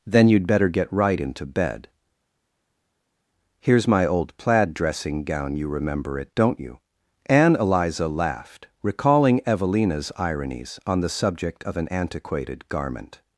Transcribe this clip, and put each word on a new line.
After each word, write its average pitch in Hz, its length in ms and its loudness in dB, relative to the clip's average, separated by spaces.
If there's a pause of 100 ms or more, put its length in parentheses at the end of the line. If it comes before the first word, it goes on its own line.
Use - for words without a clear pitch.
"Then 113 220 6
you'd 101 200 6
better 98 220 4
get 87 220 -2
right 98 280 2
into 69 260 -8
bed. 69 420 -4 (1700)
Here's 123 260 4
my 95 200 4
old 82 300 -2
plaid 110 360 2
dressing 76 500 -4
gown 71 320 -4
you 73 140 -6
remember 73 500 -6
it, - 160 -12
don't 113 240 2
you?" 64 200 -14 (480)
Ann 156 280 4
Eliza 87 540 0
laughed, 76 580 -6 (160)
recalling 135 640 2
Evelina's 95 680 0
ironies 69 720 -6
on 92 140 0
the 85 80 -2
subject 87 540 -4
of 101 140 -8
an 82 120 -4
antiquated 78 800 -6
garment. 67 500 -8 (180)